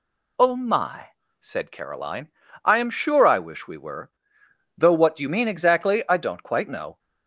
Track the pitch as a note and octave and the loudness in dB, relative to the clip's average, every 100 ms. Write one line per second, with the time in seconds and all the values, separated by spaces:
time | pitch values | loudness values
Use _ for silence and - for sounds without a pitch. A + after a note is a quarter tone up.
0 | _ _ _ - B3+ B3+ B3 D#3+ F#2 - | _ _ _ 0 2 2 0 0 -2 -10
1 | - _ _ _ - - D#2 - C#2+ C#2 | -20 _ _ _ -8 -8 -8 -12 -12 -8
2 | D2 G2 D#3 _ _ - E3+ A3 A#3+ - | -8 -8 -12 _ _ -4 0 2 0 -4
3 | - D4 G3 G#2 E2 D#2 - D#2 D2 D2 | 0 4 6 4 -2 -14 -12 -12 -10 -12
4 | - _ _ _ _ _ _ _ E3+ E3 | -14 _ _ _ _ _ _ _ 4 6
5 | D#3+ D#3 C#3 F#3 A#3 E3+ E3+ E3+ G3 G#3+ | 2 2 -4 -2 -4 0 2 2 0 -2
6 | - F3+ A2 F2 - A#2 - G#2 D#2 - | 0 -2 -2 -8 -4 -4 -4 -10 -12 -16
7 | _ _ | _ _